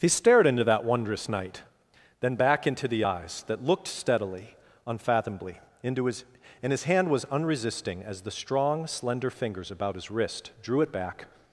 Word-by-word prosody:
He 175 - +6
stared 235 +3 +8
into 120 -4 +4
that 115 0 +4
wondrous 115 -3 -1
night, 95 -4 -5 0.6
then 125 0 +1
back 130 +5 +4
into 135 -2 0
the 115 -3 0
eyes 90 -3 -3
that 110 +4 -4
looked 190 +3 +2
steadily, 100 - -2 0.3
unfathomably, 110 -5 -2 0.2
into 130 +1 -1
his... 125 0 -2 0.4
And 130 +1 -1
his 135 - -1
hand 185 0 +4
was 135 -5 +2
unresisting 135 - -2
as 100 -3 -10
the - - -8
strong, 145 +4 0
slender 125 -4 -3
fingers 100 -8 -6
about 100 -1 -4
his 90 -2 -10
wrist 115 +2 -4
drew 125 +7 +1
it 155 -1 +1
back... 90 -1 -6
120 Hz, 170 wpm, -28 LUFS, 100-140 Hz, 0.6 s, stared